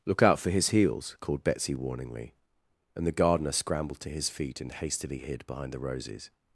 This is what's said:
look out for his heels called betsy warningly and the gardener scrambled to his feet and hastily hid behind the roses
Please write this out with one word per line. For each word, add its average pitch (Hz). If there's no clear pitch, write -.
look -
out 95
for -
his 92
heels -
called 71
betsy 71
warningly 62
and 85
the 85
gardener 82
scrambled 76
to -
his 73
feet 67
and 64
hastily 71
hid 65
behind 65
the 64
roses 64